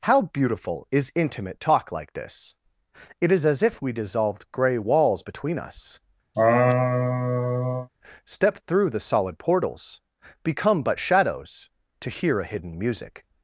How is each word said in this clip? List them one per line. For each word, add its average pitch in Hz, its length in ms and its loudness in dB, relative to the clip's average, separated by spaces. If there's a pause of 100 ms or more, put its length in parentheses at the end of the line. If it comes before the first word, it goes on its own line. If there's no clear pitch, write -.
'How 254 180 6
beautiful 113 680 -2
is 139 240 2
intimate 127 460 -2
talk 151 320 2
like 78 220 -8
this! - 420 -12 (640)
It 170 120 2
is 175 140 2
as 147 160 4
if 226 200 0
we 131 100 -2
dissolved 107 580 -4
grey 127 280 0
walls 113 440 2
between 147 360 -6
us, - 420 -12 (2250)
Stepped - 420 0
through 185 240 2
the 107 160 -4
solid 95 340 0
portals, 160 640 -2 (420)
become 170 400 2
but 113 180 0
shadows, 113 720 -2 (280)
To 123 120 -6
hear 135 280 0
a 87 80 -4
hidden 85 320 -10
music - 480 -6 (160)